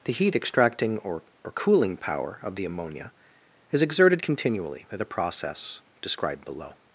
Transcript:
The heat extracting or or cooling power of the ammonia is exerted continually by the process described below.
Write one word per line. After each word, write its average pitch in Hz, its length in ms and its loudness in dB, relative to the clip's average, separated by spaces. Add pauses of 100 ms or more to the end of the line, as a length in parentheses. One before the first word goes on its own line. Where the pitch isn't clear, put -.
The 120 100 -2
heat - 220 2
extracting 117 640 2
or 82 220 -6 (220)
or - 80 -12
cooling 131 480 2
power 71 440 -6
of 92 140 -8
the 95 100 -4
ammonia 82 460 -8 (580)
is 147 120 2
exerted 175 420 6
continually 98 680 -2
by 104 80 -10
the 104 80 -2
process - 760 -6 (220)
described 71 420 -4
below. 71 300 -12 (200)